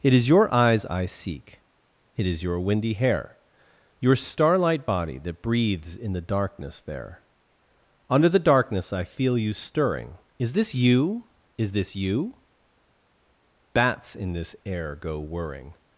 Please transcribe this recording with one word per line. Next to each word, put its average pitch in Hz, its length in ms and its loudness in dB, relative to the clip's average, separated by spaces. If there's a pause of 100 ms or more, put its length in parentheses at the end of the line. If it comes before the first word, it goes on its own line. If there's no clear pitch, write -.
It 131 140 6
is 123 140 4
your 196 220 6
eyes 117 360 4
I 92 180 -2
seek, - 540 -10 (560)
it 107 100 -2
is 85 160 0
your 87 180 -2
windy 107 340 0
hair, 104 440 -2 (640)
Your 131 160 6
starlight 165 720 0
body 85 340 -2
that 82 240 -10
breathes 101 540 0
in 104 160 -6
the 90 80 -2
darkness 90 580 -6
there. 67 460 -12 (840)
Under 151 200 4
the 180 100 4
darkness 131 540 2
I 92 100 -2
feel 127 340 0
you 107 160 0
stirring.... 87 640 -4 (220)
Is 120 140 -2
this 214 200 0
you? 131 540 2 (300)
Is 104 160 -2
this 101 240 -2
you? 107 400 -4 (1400)
Bats - 420 0
in 95 160 -6
this 85 240 -6 (100)
air 85 300 -6
go 78 240 -8
whirring 78 600 -10 (180)